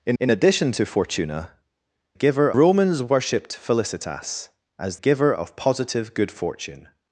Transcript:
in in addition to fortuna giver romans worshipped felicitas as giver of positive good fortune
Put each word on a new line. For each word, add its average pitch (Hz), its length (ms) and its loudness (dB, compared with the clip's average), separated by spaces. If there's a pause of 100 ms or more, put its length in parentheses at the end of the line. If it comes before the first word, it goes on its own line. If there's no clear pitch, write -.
in 120 140 0
in 127 140 0
addition 135 440 4
to 110 120 0
fortuna 80 640 -4 (640)
giver 139 400 2
romans 175 540 4
worshipped 123 500 -2
felicitas - 960 -4 (320)
as 90 160 -6
giver 139 400 2
of 85 220 -10
positive 123 560 -4
good 104 180 0
fortune - 560 -10 (240)